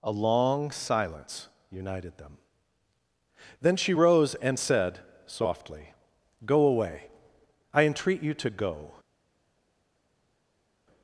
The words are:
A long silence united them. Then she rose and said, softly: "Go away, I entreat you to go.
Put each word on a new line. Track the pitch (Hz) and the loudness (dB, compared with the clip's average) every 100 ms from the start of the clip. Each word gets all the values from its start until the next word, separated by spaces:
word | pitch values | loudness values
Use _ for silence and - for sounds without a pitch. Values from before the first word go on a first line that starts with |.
A | - | -4
long | 104 110 117 127 139 147 | 0 2 4 2 0 -4
silence | - - 113 95 78 - - - _ _ | -8 -2 0 0 -6 -14 -16 -16 _ _
united | 95 95 95 87 - | -10 -8 -8 -10 -16
them. | 73 71 _ _ _ _ _ _ _ _ _ _ - - | -20 -20 _ _ _ _ _ _ _ _ _ _ -20 0
Then | 160 | 2
she | 185 - | 2 0
rose | 165 170 170 147 - | 4 6 6 4 0
and | 127 127 | -2 -2
said, | - 127 90 90 - _ | 0 2 0 -4 -20 _
softly: | - - 113 90 - 76 76 _ _ _ _ _ | -20 -4 -4 -4 -10 -18 -18 _ _ _ _ _
"Go | 110 147 143 | 0 4 4
away, | 120 95 76 - - _ _ _ _ _ | 2 -2 -6 -18 -20 _ _ _ _ _
I | 147 | 2
entreat | 151 143 - 185 | 2 0 -4 -2
you | 151 | -4
to | 147 123 | -4 -6
go. | 101 101 78 73 - _ _ _ _ _ _ _ _ _ _ _ _ _ _ _ _ _ _ _ _ | -4 -4 -4 -14 -20 _ _ _ _ _ _ _ _ _ _ _ _ _ _ _ _ _ _ _ _